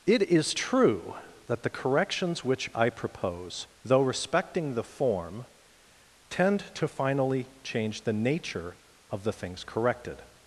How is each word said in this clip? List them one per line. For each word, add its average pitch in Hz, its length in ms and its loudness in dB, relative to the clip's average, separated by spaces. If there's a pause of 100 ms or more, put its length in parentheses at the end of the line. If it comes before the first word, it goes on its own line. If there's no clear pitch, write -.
It 202 160 6
is 160 320 4
true 170 600 2 (320)
that 117 160 -2
the - 60 -2
corrections 165 760 0
which 127 280 0
I 117 160 4
propose, 90 760 -6 (160)
though 131 180 6
respecting 143 760 -2
the 113 80 0
form, 104 640 -2 (840)
tend 196 340 2 (120)
to 156 120 -2
finally 135 600 0 (160)
change 107 400 -4
the 113 100 0
nature 107 600 -2 (340)
of 101 140 -6
the 107 80 0
things 90 320 -10
corrected. 113 580 -2 (240)